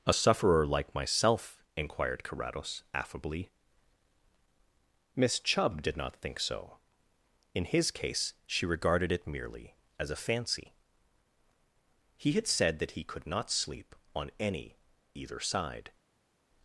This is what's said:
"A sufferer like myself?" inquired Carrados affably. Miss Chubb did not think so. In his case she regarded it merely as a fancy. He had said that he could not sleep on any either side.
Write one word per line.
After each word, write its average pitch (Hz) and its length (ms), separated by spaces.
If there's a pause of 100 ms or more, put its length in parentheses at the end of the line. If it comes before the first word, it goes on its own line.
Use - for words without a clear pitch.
"A - 60
sufferer 90 540
like 71 300
myself?" - 640 (140)
inquired 69 480
Carrados 64 600 (100)
affably. 76 560 (1700)
Miss 127 240
Chubb 123 420
did 73 160
not 65 180
think - 240
so. - 380 (760)
In 90 120
his 160 260
case - 420 (120)
she - 200
regarded 85 460
it 87 160
merely 60 480 (240)
as 73 120
a - 40
fancy. - 580 (1400)
He 147 180
had 220 140
said 82 320
that 82 120
he 82 120
could - 240
not - 240
sleep - 440 (200)
on 73 240
any 87 380 (380)
either - 240
side. 69 520 (720)